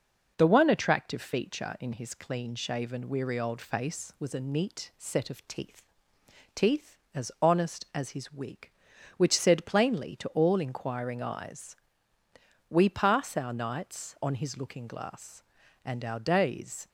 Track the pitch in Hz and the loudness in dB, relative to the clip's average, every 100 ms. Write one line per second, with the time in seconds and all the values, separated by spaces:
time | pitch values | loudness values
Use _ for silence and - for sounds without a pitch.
0 | _ _ _ - 165 233 320 202 - 151 | _ _ _ 4 8 8 8 4 2 0
1 | - 143 - 131 - - - - 127 110 | 0 -10 -4 -4 -4 -8 -8 -6 -8 -8
2 | 117 - - 127 120 117 - 120 120 123 | -10 -12 -8 -6 -6 -8 -4 -4 -4 -6
3 | 123 135 131 120 117 117 - 113 135 - | -4 -2 0 -2 -2 -4 -4 -2 -2 -6
4 | - _ 143 135 135 147 190 - - _ | -14 _ -6 -6 -2 -2 -2 -6 -16 _
5 | - 151 - - - - - - _ _ | -2 -2 -2 -12 -12 -12 -12 -14 _ _
6 | _ _ _ - _ - 202 294 - _ | _ _ _ -20 _ 0 2 2 -6 _
7 | _ 151 120 - 160 175 165 - - 143 | _ -8 -8 2 4 4 0 -6 -8 -6
8 | 131 143 127 143 135 - - _ _ - | -6 -8 -12 -10 -10 -12 -20 _ _ -20
9 | - - 175 - - 165 - 202 247 202 | -20 2 4 6 6 6 6 2 4 0
10 | - - - 156 165 196 135 127 139 123 | -4 -8 -4 4 4 4 -2 -6 -6 -4
11 | 123 120 120 - 90 - - - _ _ | -6 -4 -6 -6 -10 -14 -18 -20 _ _
12 | _ _ _ - _ _ _ 160 196 - | _ _ _ -20 _ _ _ 4 4 4
13 | 196 233 - 160 123 120 117 131 196 - | 2 2 0 -4 -4 -4 -4 -4 -8 -14
14 | - - 139 135 147 117 131 135 117 - | -14 -4 -2 -2 -4 -6 -10 -10 -12 -10
15 | - - - - _ _ _ _ 123 123 | -10 -12 -20 -20 _ _ _ _ -8 -6
16 | 120 117 113 185 160 117 - - - | -6 -4 2 2 2 -2 -12 -16 -16